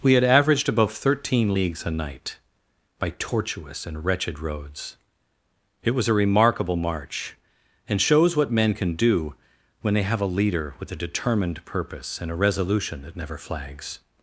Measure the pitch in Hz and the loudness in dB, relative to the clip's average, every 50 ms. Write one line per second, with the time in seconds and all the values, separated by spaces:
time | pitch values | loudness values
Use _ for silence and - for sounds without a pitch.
0 | - 135 131 127 123 123 127 139 143 151 147 127 - - 117 117 110 104 - - | 6 6 6 6 6 6 6 6 6 6 2 2 2 0 4 4 2 2 0 -2
1 | - 135 143 139 - - 131 120 113 101 98 98 95 87 82 - - 85 80 80 | 0 0 0 0 -2 0 2 2 2 2 2 0 0 -2 -4 -4 -6 -4 -2 -2
2 | 78 73 71 - _ - - _ _ _ _ _ _ _ _ _ _ _ _ _ | -4 -6 -8 -10 _ -14 -16 _ _ _ _ _ _ _ _ _ _ _ _ _
3 | 95 90 - _ - - 123 113 101 - - 92 76 71 - - - 87 78 78 | -6 -6 -4 _ -6 -2 -2 -2 -2 -2 -8 -10 -10 -12 -12 -12 -10 -8 -8 -4
4 | 78 92 92 90 - - 80 71 80 78 76 73 73 71 71 - - - - _ | 0 0 0 0 -2 -6 -6 -6 -6 -6 -6 -6 -8 -12 -14 -14 -14 -14 -16 _
5 | _ _ _ _ _ _ _ _ _ _ _ _ _ _ _ _ - 120 131 131 | _ _ _ _ _ _ _ _ _ _ _ _ _ _ _ _ -2 -2 0 0
6 | 104 117 110 104 104 101 98 104 113 117 110 - 101 87 90 87 82 85 82 78 | 0 2 2 2 4 4 6 6 6 6 4 2 -2 -2 0 0 0 -2 -4 -4
7 | 69 - - - - - - _ _ _ _ _ _ _ _ _ _ - 110 98 | -8 -10 -10 -10 -10 -12 -14 _ _ _ _ _ _ _ _ _ _ -4 -2 0
8 | - - 151 151 165 175 170 147 147 104 117 110 110 110 101 - 98 90 82 80 | 2 4 4 4 4 4 2 0 0 2 2 2 2 2 2 0 0 -2 0 2
9 | 113 120 107 87 80 76 71 _ _ _ _ _ _ _ _ _ - 107 104 107 | 2 4 4 2 0 -4 -8 _ _ _ _ _ _ _ _ _ -2 0 2 2
10 | 98 95 113 101 101 92 90 98 104 104 90 82 76 73 71 - 92 - - 76 | 2 0 0 0 0 0 2 2 2 2 2 0 -4 -4 -8 -12 -10 -10 -8 -8
11 | 87 82 - - - 127 117 107 95 87 82 - _ - - 95 87 - - 76 | -8 -6 -6 -4 -2 0 2 2 2 0 -2 -6 _ -6 -4 -4 -4 -4 -8 -12
12 | - - - - 87 82 82 85 98 104 92 95 92 90 104 107 - - - 69 | -10 -12 -10 -8 -6 -6 -2 2 2 2 2 0 0 0 0 -2 -2 -4 -8 -10
13 | 69 76 - 82 78 71 76 73 - - 82 76 71 69 71 73 - - - - | -10 -12 -10 -10 -8 -8 -8 -10 -8 -8 -8 -6 -6 -10 -12 -12 -14 -14 -14 -16
14 | _ _ _ _ | _ _ _ _